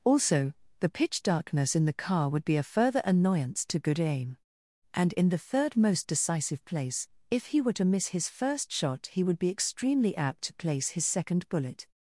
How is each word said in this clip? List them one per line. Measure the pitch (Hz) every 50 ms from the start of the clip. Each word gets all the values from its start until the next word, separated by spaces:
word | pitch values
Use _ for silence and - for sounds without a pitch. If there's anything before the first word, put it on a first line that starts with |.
| _
Also, | 240 277 285 - - 175 143 139 139 - - - - - _
the | - 165
pitch | - - 311 - - -
darkness | - 214 175 156 - - - 143 139 - -
in | 165 156
the | 151 147
car | - - - 190 170 147
would | 139 147 156 156
be | - 156
a | 147 139
further | - - 214 233 262 247 - -
annoyance | 196 185 180 175 185 190 165 131 127 175 - -
to | - -
good | 160 - 156 151 160
aim. | 165 156 147 131 127 127 127 _ _ _ _ _ _ _ _ _ _ _ -
And | - 180 175 -
in | - 180 180
the | 180
third | 170 - - - 269 285 302 -
most | 233 214 214 185 - -
decisive | - 160 - - - 170 160 143 - 156 135 _
place, | - 180 151 131 127 - - - _ - - _ _
if | 240 247 -
he | - - 302
were | 254 247 196
to | - 190
miss | 185 190 196 -
his | - - 175 - -
first | - - 254 269 294 285 - _
shot | - - - 139 131 - - - -
he | 185 185
would | 185 175
be | 170 185 180
extremely | 190 - - - - - 247 262 285 277 240 196 -
apt | - 147 135 - _ -
to | - -
place | - - 165 147 135 - -
his | - 170 151
second | - - 185 165 - 175 180 - _
bullet. | - 165 135 127 - - - _ _ _ _ _